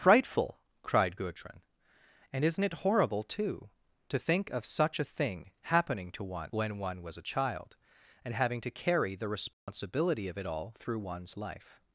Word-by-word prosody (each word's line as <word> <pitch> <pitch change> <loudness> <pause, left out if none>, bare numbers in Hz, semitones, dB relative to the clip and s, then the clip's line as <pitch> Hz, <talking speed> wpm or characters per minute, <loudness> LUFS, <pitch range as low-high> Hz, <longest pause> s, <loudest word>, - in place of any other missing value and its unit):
"Frightful!" 205 +8 +7 0.2
cried - - +4
Gudrun. - - -8 0.7
"And 135 +3 +1
isn't 165 +5 +3
it 195 -1 0
horrible 185 - +4
too 195 - -4 0.4
to - - +1
think 180 +5 +1
of 125 -3 -3
such 155 0 +3
a 150 - +1
thing 95 - -3
happening 165 - +2
to 100 - -7
one, 90 -5 -7
when 110 -1 -1
one 90 -2 -5
was 85 -2 -7
a - - -11
child, - - -2 0.4
and 120 - -6
having 120 -1 +1
to 125 +1 -6
carry 170 - +2
the 105 +2 -4
responsibility 105 - 0
of 90 - -7
it 100 -1 -5
all 80 +7 -5
through 115 -1 -5
one's 90 -3 -5
life. - - -10
115 Hz, 170 wpm, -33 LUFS, 95-160 Hz, 0.7 s, Frightful